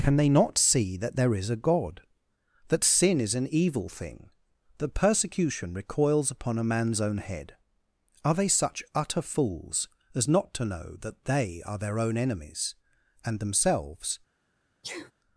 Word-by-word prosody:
Can 140 0 +3
they 145 0 +4
not 145 +2 +4
see 100 -9 +5
that 120 +6 -6
there 125 -3 +2
is 100 +4 -4
a 115 -2 -4
God? 165 - 0 0.7
that 160 +2 +1
sin 180 -5 +6
is 110 +1 0
an 125 +1 -1
evil 155 -3 0
thing? - - -14 0.5
that 150 -2 -5
persecution 185 - +1
recoils 145 +7 +1
upon 120 -3 -5
a 115 0 -1
man's 115 -1 0
own 105 -1 -2
head? - - -11 0.7
Are 155 - +4
they 195 +3 0
such 145 -5 +3
utter 150 +3 -1
fools 120 - -2 0.3
as 125 - +1
not 185 +7 +2
to 125 - -3
know 95 -3 -9
that 110 0 -12
they 125 -11 -2
are 105 - -7
their 105 +1 -5
own 115 0 -1
enemies, 90 - -3 0.5
and 115 -2 -5
themselves 100 -7 0
120 Hz, 155 wpm, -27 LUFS, 105-150 Hz, 0.7 s, sin